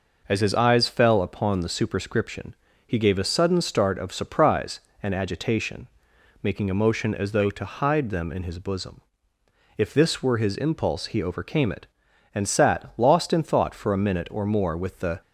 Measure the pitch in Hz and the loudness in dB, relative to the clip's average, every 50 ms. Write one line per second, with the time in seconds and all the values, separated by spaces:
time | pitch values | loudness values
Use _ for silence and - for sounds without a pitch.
0 | _ _ _ _ _ - 101 98 107 98 - 110 120 120 120 120 120 - - - | _ _ _ _ _ -2 0 2 2 2 2 4 4 6 4 4 2 0 2 4
1 | 120 117 113 101 90 - - - 110 104 101 92 85 82 - - 117 - - 95 | 4 6 6 4 2 -2 -4 -2 -2 0 0 0 -2 -4 -2 -4 -4 -2 -2 -6
2 | - - - 120 - - - - - - - _ _ _ _ _ _ _ - 110 | -6 -2 -4 -4 -4 -4 -10 -12 -14 -14 -16 _ _ _ _ _ _ _ -2 2
3 | 110 101 98 95 95 - - - 170 175 180 175 - - - 117 101 98 95 - | 4 4 4 4 0 -2 2 2 2 4 2 2 0 0 0 0 0 2 0 -4
4 | - 95 - - - - - - 156 135 95 71 - - - - _ _ _ _ | -6 -10 -8 -10 -10 -4 2 2 4 4 4 0 -4 -6 -12 -16 _ _ _ _
5 | - 101 95 95 95 90 90 - - - 113 107 - - - - 123 - _ _ | -4 -4 -2 -2 -2 -4 -6 -6 -2 -2 -2 -2 -2 -6 -10 -12 -16 -18 _ _
6 | _ _ _ _ _ _ _ _ - 104 95 - 107 95 92 98 110 113 110 - | _ _ _ _ _ _ _ _ -4 -4 -2 0 -2 -2 0 2 2 2 2 2
7 | - 110 104 - 101 101 107 107 101 101 - - - 95 - - 139 143 151 156 | -2 -2 -2 -2 -4 -2 0 0 0 0 -2 -4 -10 -10 -6 -4 -2 0 0 0
8 | 135 107 95 87 82 85 76 92 85 90 82 90 92 98 95 90 - - - - | -2 -2 -4 -4 -4 -4 -6 -6 -6 -8 -8 -8 -6 -6 -6 -6 -6 -12 -16 -20
9 | _ _ _ _ _ _ _ _ _ _ _ _ _ _ _ - 104 - - 135 | _ _ _ _ _ _ _ _ _ _ _ _ _ _ _ -2 -2 2 4 4
10 | 160 160 - - - 131 120 110 113 101 98 - 135 156 156 - 113 87 76 - | 4 4 2 -2 0 0 0 2 0 -2 -2 -2 -2 -4 -2 0 -2 -2 -2 -4
11 | - - - 110 80 90 - - - - - 156 139 101 - - - _ _ _ | -8 -4 -4 -2 -2 -2 -4 -6 -10 -4 -2 0 0 0 -2 -6 -12 _ _ _
12 | _ _ _ _ _ _ _ 107 101 - - - 151 120 90 - - - - - | _ _ _ _ _ _ _ -4 -4 0 2 4 4 4 4 0 -4 -12 -4 2
13 | 113 135 160 170 - - 196 165 151 - - 127 90 73 - - - 110 98 98 | 4 4 4 4 2 0 0 0 0 2 2 0 0 0 -4 -4 -2 0 0 2
14 | 101 104 92 87 85 - - 107 101 104 107 107 95 85 80 85 90 92 - - | 2 0 0 -2 -4 -6 -6 -4 -2 0 0 0 0 0 -2 -4 -6 -6 -6 -4
15 | - 87 82 - _ _ | -4 -4 -4 -6 _ _